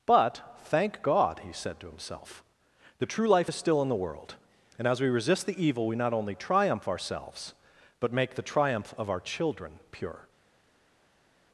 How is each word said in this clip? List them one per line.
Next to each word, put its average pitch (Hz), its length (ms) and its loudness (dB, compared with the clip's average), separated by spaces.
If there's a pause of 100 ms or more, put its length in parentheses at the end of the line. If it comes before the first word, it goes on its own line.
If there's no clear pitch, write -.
'But, 139 360 6 (220)
thank 202 380 0
God,' 139 400 2
he 87 120 -12
said - 260 -8
to 87 80 -14
himself, - 560 -14 (540)
'the - 80 -2
True 220 220 0
Life 180 240 6
is 160 80 -6
still 151 260 2
in 135 60 0
the 127 80 2
world, 85 400 -6 (400)
and 117 100 -2
as 127 140 2
we 135 80 4
resist 123 380 2
the 180 180 -2
evil 120 220 2
we 113 100 0
not 120 160 0
only 104 220 -2
triumph 185 520 0
ourselves, - 680 -6 (440)
but 117 140 0
make 127 220 0
the - 80 -4
triumph 135 560 0
of 104 100 -4
our 92 120 -2
children 95 580 -4 (120)
pure.' - 340 -10 (1300)